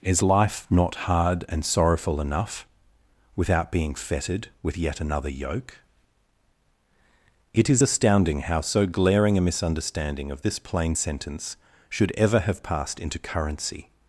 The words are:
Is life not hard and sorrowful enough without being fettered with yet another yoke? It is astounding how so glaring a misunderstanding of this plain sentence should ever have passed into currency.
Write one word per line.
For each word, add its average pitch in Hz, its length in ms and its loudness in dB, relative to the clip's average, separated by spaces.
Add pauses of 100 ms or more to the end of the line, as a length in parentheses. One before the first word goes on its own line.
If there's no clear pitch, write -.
Is 92 220 2
life 98 460 2
not 87 260 4
hard 87 520 0
and 78 160 -4
sorrowful 82 560 2
enough 73 480 -6 (680)
without 85 360 0
being 78 220 -2
fettered - 560 -6 (140)
with 82 120 -4
yet 80 240 -4
another 76 300 -4
yoke? 69 520 -10 (1700)
It 113 160 4
is 135 140 6
astounding 101 600 4
how 80 200 -2
so 101 260 0
glaring 98 500 4
a 92 40 4
misunderstanding 78 920 -2
of 69 140 -12
this - 160 -2
plain 80 380 -2
sentence 73 600 -6 (340)
should - 280 0
ever 110 240 4
have 90 200 -4
passed 76 380 -6
into 85 200 -8
currency. - 680 -6 (200)